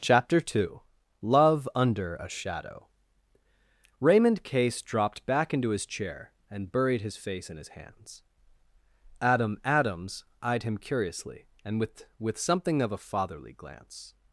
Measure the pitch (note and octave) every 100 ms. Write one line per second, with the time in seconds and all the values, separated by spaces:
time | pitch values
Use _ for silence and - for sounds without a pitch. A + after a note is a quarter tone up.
0 | - B2 - E3+ - A2 F2 - _ _
1 | _ _ G#2+ C3+ D#3 D#3 B2+ B2 B2+ G#2
2 | F2+ E2+ D#2+ - F#2+ E2 - - _ _
3 | _ _ _ _ _ _ _ _ _ _
4 | C#3 G#3 A#3 G#3+ - C3 B2 - - A2+
5 | G#2 - - C3+ D#3 C#3+ A#2+ G#2 - -
6 | F#2+ D#2 - _ _ G2+ F#2+ B2+ C3 A#2+
7 | G#2 - - F#2 - D#2+ - - D#2+ -
8 | - - _ _ _ _ _ _ _ _
9 | - - B2 B2 A2 G#2 C3 D3+ B2 F2
10 | F#2 - _ _ A#2+ A#2+ A#2+ G#2 - C3+
11 | F#2 - - B1 _ _ G2+ A2 A2 -
12 | - _ A2 - - F3+ F3 D3+ A2+ G2+
13 | - G2+ F#2+ D#2 A#1+ - C#2 C#2+ - -
14 | - _ _